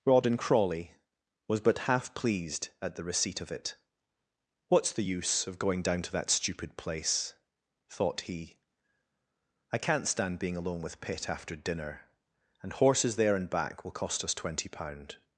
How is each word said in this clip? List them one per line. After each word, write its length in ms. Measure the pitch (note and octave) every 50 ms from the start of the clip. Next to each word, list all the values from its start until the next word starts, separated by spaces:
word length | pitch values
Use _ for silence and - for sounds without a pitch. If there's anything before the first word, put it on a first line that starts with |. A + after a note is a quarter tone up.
| _
Rawdon 320 | C3+ B2+ B2+ B2 A#2+ A#2+
Crawley 600 | A#2 - - D3 A2+ G2+ F2+ E2 E2 F2 - - _ _ _ _ _ _ _ _ _ _
was 140 | - G#2+ G#2+
but 180 | - A#2 A2 -
half 340 | - - B2+ B2+ - - _
pleased 560 | - - A#2 G#2 F#2 E2+ D#2+ - - - - _ _
at 140 | G2 F2+ E2+
the 80 | - E2+
receipt 360 | F2 F2 - - G2 F2 -
of 120 | E2+ -
it. 240 | E2 - - - - _ _ _ _ _ _ _ _ _ _ _ _ _ _ _ _ _ _
"What's 240 | _ F3+ E3+ - -
the 120 | - -
use 460 | G#2 F#2+ F#2 F2+ F2+ - - - -
of 120 | G2 F#2 -
going 240 | G#2+ G2 F#2 F2+
down 200 | F2 F#2 F2+ F2+
to 80 | E2+ -
that 180 | - F2 - -
stupid 460 | - - - - F2+ - F2 D2+ -
place?" 580 | - - F2 D#2+ D#2+ D2+ - - - - - - _ _ _ _ _ _ _ _ _ _ _
thought 320 | - - G#2 E2+ - -
he. 360 | - - F2+ E2 E2 D#2+ - _ _ _ _ _ _ _ _ _ _ _ _ _ _ _ _ _ _ _ _ _ _ _
"I 40 | -
can't 300 | A2+ - - D#3 C#3 -
stand 320 | - - - G2+ F#2 F2+ E2+
being 180 | G2 F2+ F2
alone 240 | F2 F2 F2+ F2 E2+
with 200 | D#2+ D#2+ - -
Pitt 280 | - - F2+ E2 - -
after 260 | E2 - - - E2+
dinner, 500 | D#2 - F#2 E2+ E2 D#2 D2 D2+ - - _ _ _ _ _ _ _ _ _ _ _
and 100 | - F#2+
horses 440 | - - C3+ C3+ C3 - - B2 G#2
there 180 | G#2+ G#2+ G#2+ G2+
and 160 | F#2+ F#2 E2+
back 320 | - E2+ D#2 - - -
will 80 | - F2+
cost 340 | - - G2 F2 - - -
us 80 | E2+
twenty 360 | - - - F2 D#2+ - - -
pound." 480 | - - E2+ D2+ D2 C#2+ C#2+ D2 - - _ _ _